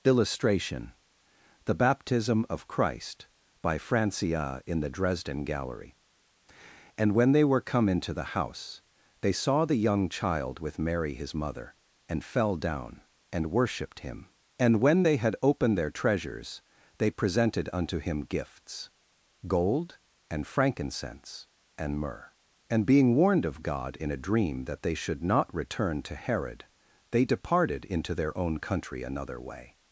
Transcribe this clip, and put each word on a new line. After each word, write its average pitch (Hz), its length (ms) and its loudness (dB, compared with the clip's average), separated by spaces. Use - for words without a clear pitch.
Illustration: 104 880 2
THE - 100 2
BAPTISM 120 760 2
OF - 180 -6
CHRIST, - 600 -4
BY 80 160 0
FRANCIA 82 880 0
IN 82 140 -2
THE 73 100 -2
DRESDEN 80 540 -2
GALLERY 67 520 -6
And 107 160 4
when 120 200 6
they 151 100 8
were 135 180 4
come 117 260 2
into 90 240 2
the 78 220 -6
house, - 480 -6
they 101 100 4
saw 139 340 2
the 156 100 2
young 101 340 4
child 73 500 -2
with 78 200 -6
Mary 80 340 0
his 69 220 -8
mother, 69 400 -6
and 80 140 -2
fell 107 320 0
down, 71 460 -4
and 80 200 -2
worshipped 110 480 -2
him: 57 300 -12
and 117 240 6
when 160 220 6
they 160 160 4
had 110 260 2
opened 131 340 4
their 80 140 0
treasures, 76 720 -2
they 110 100 4
presented 101 640 0
unto 87 240 -2
him 76 240 -2
gifts; - 680 -8
gold, 98 500 0
and 73 160 -4
frankincense, - 1040 -4
and 73 220 -4
myrrh. 65 340 -8
And 110 160 2
being 127 300 6
warned 175 300 4
of 71 180 -6
God 69 320 -4
in 76 160 -4
a 65 120 -6
dream 80 420 0
that 76 180 -10
they 85 100 0
should 78 300 -4
not 117 280 0
return 78 520 -4
to - 100 -10
Herod, 71 520 -6
they 123 160 2
departed 131 580 0
into 85 300 -4
their 78 240 -4
own 82 220 -2
country 71 420 -6
another 65 380 -8
way. 62 340 -14